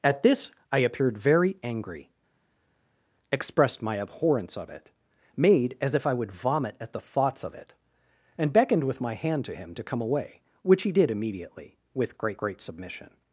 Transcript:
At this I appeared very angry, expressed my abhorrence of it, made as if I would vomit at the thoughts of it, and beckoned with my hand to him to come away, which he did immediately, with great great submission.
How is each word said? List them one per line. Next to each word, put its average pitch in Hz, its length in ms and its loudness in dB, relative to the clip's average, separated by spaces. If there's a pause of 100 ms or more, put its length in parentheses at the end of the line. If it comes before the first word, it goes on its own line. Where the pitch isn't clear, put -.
At 139 200 2
this 269 280 4 (200)
I 135 80 2
appeared 123 380 0
very 165 440 2
angry, 98 480 -8 (1200)
expressed 135 500 2
my 110 140 -2
abhorrence 101 600 0
of 80 120 -8
it, 76 240 -18 (420)
made 143 460 4
as 135 120 0
if 143 140 0
I 135 60 2
would 117 180 -4
vomit 123 480 -2
at 113 140 -12
the 110 80 -8
thoughts 135 420 -2
of 82 100 -8
it, - 220 -20 (640)
and 151 140 0
beckoned 208 320 4
with 127 160 -2
my 117 140 -4
hand 156 320 -2
to 82 100 -10
him 85 180 -14
to 117 80 -10
come 120 180 -4
away, 120 400 -4 (220)
which 185 200 4
he 196 100 -2
did 160 180 4
immediately, 104 680 -8 (180)
with 123 220 -2
great 107 240 -6
great 101 260 -6
submission. - 540 -14 (180)